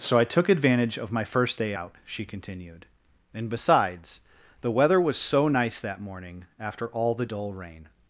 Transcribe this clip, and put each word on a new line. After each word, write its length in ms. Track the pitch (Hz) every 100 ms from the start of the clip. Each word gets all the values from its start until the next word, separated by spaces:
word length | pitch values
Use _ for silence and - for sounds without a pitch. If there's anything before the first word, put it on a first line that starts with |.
'So 160 | - 120
I 60 |
took 260 | 117 165 180
advantage 480 | 185 135 123 120 -
of 140 | 110
my 120 | 113
first 360 | 107 127 123 -
day 160 | 107
out,' 200 | 98 90 -
she 200 | - -
continued. 600 | 104 101 - 92 87 82 - _ _ _ _
'And 140 | 107 117
besides, 720 | 113 - 151 98 90 82 - _ _ _ _
the 100 | 123
weather 300 | 113 151 185
was 180 | 170 127
so 300 | - 143 151
nice 320 | 139 117 -
that 200 | 107 95
morning 440 | 101 95 90 87 87 _
after 280 | 107 - 117
all 260 | 113 117 117
the 100 |
dull 300 | 120 104 104
rain. 340 | 95 87 80 76 _